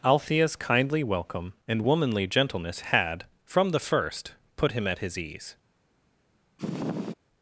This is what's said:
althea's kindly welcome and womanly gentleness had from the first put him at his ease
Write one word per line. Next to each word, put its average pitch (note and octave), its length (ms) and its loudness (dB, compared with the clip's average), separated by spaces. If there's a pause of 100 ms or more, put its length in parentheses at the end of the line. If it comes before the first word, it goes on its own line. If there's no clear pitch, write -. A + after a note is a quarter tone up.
althea's D3+ 520 4
kindly C#3 480 2
welcome F2+ 500 -4 (140)
and A2+ 160 0
womanly A#2+ 460 2
gentleness F#2+ 520 0
had F2+ 460 0 (180)
from F#3+ 260 2
the D3+ 100 0
first - 540 -2 (220)
put C#3+ 160 0
him A2 140 -2
at F2+ 140 -2
his F#2 180 -6
ease D#2 380 -12 (1900)